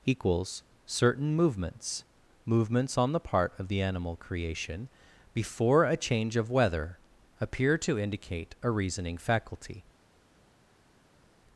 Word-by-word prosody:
Equals 95 -8 0 0.2
Certain 135 +5 +3
movements 130 - 0 0.4
movements 115 +3 +2
on 125 +2 +3
the 170 - +1
part 90 - +1
of 95 - -7
the 100 -1 0
animal 90 -3 -3
creation 85 +7 -6 0.5
before 115 +7 +4
a 160 0 +2
change 115 -7 0
of 115 0 0
weather 90 - +2 0.4
appear 140 +4 +2
to 105 - 0
indicate 100 -5 -6
a 120 - +1
reasoning 90 -5 -2
faculty. 115 +4 -3
110 Hz, 115 wpm, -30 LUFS, 90-125 Hz, 0.5 s, before